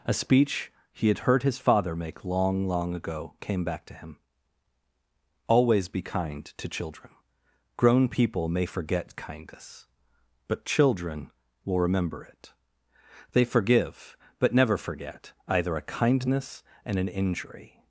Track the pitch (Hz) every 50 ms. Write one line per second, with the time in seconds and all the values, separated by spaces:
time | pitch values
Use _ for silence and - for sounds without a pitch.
0 | _ - 107 - - - 131 131 143 - - - - - _ _ _ _ _ -
1 | 113 107 104 - - - 127 131 135 139 131 - - 123 117 104 87 90 82 85
2 | 82 80 - - - 90 90 92 95 95 95 95 98 95 90 87 87 90 87 87
3 | - 82 80 78 80 80 _ _ - - 101 92 87 85 80 76 _ - - -
4 | - 82 78 _ _ _ _ _ _ _ _ _ _ _ _ _ _ _ _ _
5 | _ _ _ _ _ _ _ _ _ - 113 117 127 120 113 101 90 - - 95
6 | - - - 98 85 78 71 73 76 - - - - 82 - - 85 80 76 -
7 | - - _ _ _ _ _ _ _ _ _ _ _ _ _ - 120 120 120 131
8 | 131 123 - - 120 - - 92 82 82 85 90 92 90 - 92 80 78 92 87
9 | - - - - - - 78 78 78 - - - - - - - - _ _ _
10 | _ _ _ _ _ _ _ _ _ - 104 - _ - - - 147 135 113 90
11 | 87 85 76 76 71 - _ _ _ _ _ _ _ 98 92 90 87 87 95 95
12 | 90 80 73 - - - - _ - - _ _ _ _ _ _ _ _ _ _
13 | _ _ - - - _ _ 127 123 - - 120 98 107 123 117 85 73 - -
14 | - - - _ - _ _ _ 127 113 107 127 131 113 104 - - - 78 73
15 | 73 71 - - - - _ _ _ - 95 90 85 87 80 78 - - - -
16 | 117 120 131 131 123 135 135 135 - - - - _ _ - - _ - 101 95
17 | 92 95 90 95 98 92 82 - - - - - - - _ _ _ _